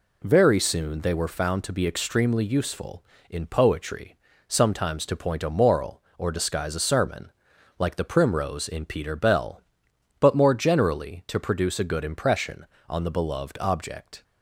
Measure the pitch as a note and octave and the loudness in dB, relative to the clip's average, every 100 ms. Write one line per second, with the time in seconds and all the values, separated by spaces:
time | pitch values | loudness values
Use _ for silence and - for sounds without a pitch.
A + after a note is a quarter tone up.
0 | _ _ G2+ D#3 F#3 G2+ - F2 D#2 D#2 | _ _ 4 6 6 4 2 -2 -4 -2
1 | F2 E2 E2 - F2+ F#2+ - F#2 F2 - | -2 0 -2 -2 0 -2 -4 -2 -2 -2
2 | - A#2 A#2+ A2+ G#2 C#3 C3+ - - - | -2 0 0 0 0 -2 -4 -10 -12 -14
3 | _ _ _ F2 D#2+ - B2+ D#2 - C#2+ | _ _ _ -8 -2 4 4 2 -6 -12
4 | - _ _ _ _ - A#2 F#2+ F2+ D#2 | -14 _ _ _ _ 2 2 2 -4 -4
5 | - E2+ F2+ D#2 D#2 D#2+ A#2+ D#2+ B1 - | -6 -4 -4 -4 -2 4 4 4 -2 -12
6 | _ - F2 E2 - D#2 D2+ D#2+ - C3+ | _ -6 -6 -4 -4 -4 -4 -4 0 0
7 | E2+ - - _ _ _ _ _ F2 - | 0 -4 -18 _ _ _ _ _ -4 -2
8 | E2+ E3 D3+ D#2 C#2 C#2+ - D#2+ D#2 D#2+ | 0 2 2 0 -4 -6 -8 -8 -8 -8
9 | D#2 D#2 A2 F2 A#1 - _ _ _ _ | -8 0 2 2 0 -14 _ _ _ _
10 | _ _ C#3+ C#3 C#3 B2 D#3+ E3+ F#2 D2 | _ _ 4 6 4 4 2 4 2 0
11 | C#2+ F2 - G2+ - F#2+ F#2 - F2 D#2+ | -8 -14 -6 -4 -2 0 0 0 -2 -2
12 | D2+ D#2+ C3+ A2+ - - - _ _ E2+ | -4 -2 0 0 -2 -12 -20 _ _ -4
13 | E2+ D#2+ D#2+ C#2 C#2+ - F#2+ F2 - - | -2 -2 -2 -4 -8 -4 -2 -2 -4 -14
14 | _ - _ _ | _ -20 _ _